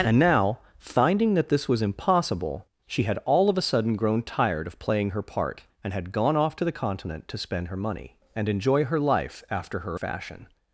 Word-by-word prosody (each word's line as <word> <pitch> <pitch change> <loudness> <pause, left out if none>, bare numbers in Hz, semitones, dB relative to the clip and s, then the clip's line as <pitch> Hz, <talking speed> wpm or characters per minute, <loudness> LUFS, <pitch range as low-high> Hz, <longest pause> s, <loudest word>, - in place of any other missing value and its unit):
And 115 +1 +5
now, 125 - +5 0.2
finding 205 +4 +3
that 160 - +2
this 145 -1 +1
was 120 -3 +3
impossible, 100 - 0 0.2
she - - 0
had - - -1
all 190 +3 +4
of 200 - +2
a 185 - +2
sudden 115 0 +2
grown 110 +2 +1
tired 80 -7 -1
of 85 - -13
playing 105 -2 0
her 105 +1 -3
part, - - -5 0.2
and 100 - -5
had 95 -2 -6
gone 115 +9 +2
off 155 +1 +2
to 175 - -2
the 170 - +1
Continent 95 - -6
to - - -8
spend 90 0 -4
her 95 +1 -8
money, 105 +2 -6 0.2
and 105 -1 -2
enjoy 135 +9 +3
her 165 0 0
life 145 -2 0
after - - -4
her - - -7
fashion. - - -7
110 Hz, 205 wpm, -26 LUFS, 100-155 Hz, 0.2 s, And